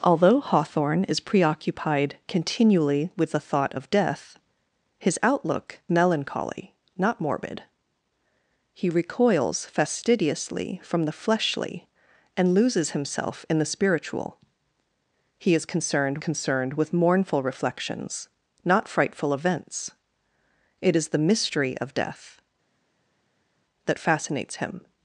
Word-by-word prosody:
Although 180 - +7
Hawthorne 155 - +1
is 155 -4 0
preoccupied 155 -5 +1
continually 165 - +3
with 160 -1 0
the 150 - 0
thought 140 -2 -1
of 135 0 -9
death, 205 0 0 0.6
his - - 0
outlook - - 0
melancholy, 170 -4 0 0.2
not - - 0
morbid. - - -4 1.1
He 185 - -2
recoils 230 - +2
fastidiously 205 - -1
from 170 -1 -1
the 155 0 -2
fleshly 220 +7 -1 0.5
and 180 -1 +4
loses 200 -7 +3
himself 145 -3 -5
in 160 - +3
the 155 - +2
spiritual. 165 0 -1 1.0
He 185 - +2
is 155 -1 +2
concerned 145 -4 0
concerned 145 -4 -2
with 155 +2 -1
mournful 175 -3 +3
reflections, 130 -1 -5 0.3
not - - +3
frightful 145 -2 0
events. 170 +4 -3 0.9
It 185 -2 +3
is 160 -1 +1
the 160 - +1
mystery 155 - +2
of 125 +4 -7
death, - - -6 1.5
that - - 0
fascinates - - -1
him. - - -7
160 Hz, 110 wpm, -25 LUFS, 145-185 Hz, 1.5 s, Although